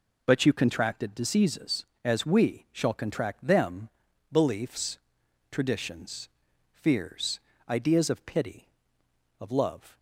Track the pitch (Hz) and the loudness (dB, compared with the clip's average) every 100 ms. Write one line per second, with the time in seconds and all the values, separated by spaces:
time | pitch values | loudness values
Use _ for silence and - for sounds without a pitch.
0 | _ _ - 131 151 - 123 - 110 - | _ _ 2 4 4 4 0 2 -2 -2
1 | 113 104 120 214 196 - - - - _ | -10 -6 -2 2 2 0 -8 -8 -8 _
2 | 127 113 151 208 143 - _ - 123 - | -2 -2 2 4 2 0 _ -4 -4 -2
3 | 107 - 110 - 131 190 92 90 113 _ | -6 -4 -6 -4 2 2 2 -6 -14 _
4 | _ _ _ 151 151 101 123 - - - | _ _ _ 2 2 0 -8 -8 -8 -10
5 | _ _ _ _ _ - 131 104 - 82 | _ _ _ _ _ -4 -2 -2 -6 -12
6 | 85 - - _ _ _ _ _ 165 120 | -14 -14 -16 _ _ _ _ _ 0 0
7 | 82 - - - _ _ - 120 135 165 | -2 -8 -6 -6 _ _ -4 -2 2 2
8 | 156 123 - 170 110 - _ _ _ _ | 2 -4 -2 -4 -4 -10 _ _ _ _
9 | _ _ _ _ 101 135 104 95 - _ | _ _ _ _ -4 -2 -2 -4 -20 _